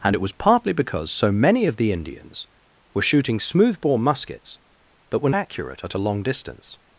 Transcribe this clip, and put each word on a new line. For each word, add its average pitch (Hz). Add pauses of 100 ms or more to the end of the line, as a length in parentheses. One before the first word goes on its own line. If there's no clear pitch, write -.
And 101
it 90
was -
partly 220
because 95
so 104
many 185
of 131
the 110
Indians 69 (460)
were 101
shooting 131
smoothbore 170
muskets 117 (520)
that -
were 139
accurate 71
at 82
a 95
long 101
distance. - (220)